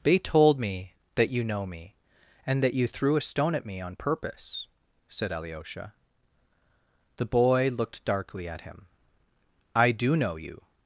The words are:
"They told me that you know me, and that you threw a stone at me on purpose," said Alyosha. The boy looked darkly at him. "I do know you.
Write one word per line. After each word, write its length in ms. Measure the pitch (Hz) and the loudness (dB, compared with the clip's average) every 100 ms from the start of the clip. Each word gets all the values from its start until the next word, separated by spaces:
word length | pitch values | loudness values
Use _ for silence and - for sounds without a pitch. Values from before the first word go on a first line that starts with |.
"They 140 | - 180 | 4 2
told 420 | - 156 151 139 | 4 6 6 6
me 360 | 107 92 95 _ _ | -2 -6 -10 _ _
that 140 | - 117 | 0 2
you 140 | 123 | 0
know 220 | 113 104 | -2 -4
me, 280 | 95 82 87 _ _ _ _ _ | -4 -8 -14 _ _ _ _ _
and 180 | - 135 | -4 0
that 100 | 131 | 2
you 140 | 127 123 | 2 -2
threw 300 | - 139 151 | 0 0 0
a 40 | |
stone 320 | - - 156 | 0 -2 0
at 120 | 160 | -2
me 140 | 110 95 | -6 -10
on 160 | 90 | -10
purpose," 720 | 90 - 160 - - - - - _ _ _ _ | -6 -4 -4 -6 -10 -12 -12 -14 _ _ _ _
said 220 | - 104 | -6 -4
Alyosha. 640 | 82 82 80 80 - 101 _ _ _ _ _ _ _ _ _ _ _ _ - | -4 -6 -10 -10 -12 -14 _ _ _ _ _ _ _ _ _ _ _ _ -8
The 80 | |
boy 440 | 113 123 123 127 135 | 0 4 4 4 2
looked 340 | 120 113 - | -2 -6 -4
darkly 440 | - 98 95 98 85 | -2 -2 -4 -10 -8
at 140 | 82 | -10
him. 260 | 82 87 95 _ _ _ _ _ _ _ _ | -12 -18 -20 _ _ _ _ _ _ _ _
"I 160 | 113 120 | 4 4
do 240 | 110 123 | 4 2
know 220 | 160 110 80 | 2 0 -4
you. 260 | 76 73 _ _ | -10 -14 _ _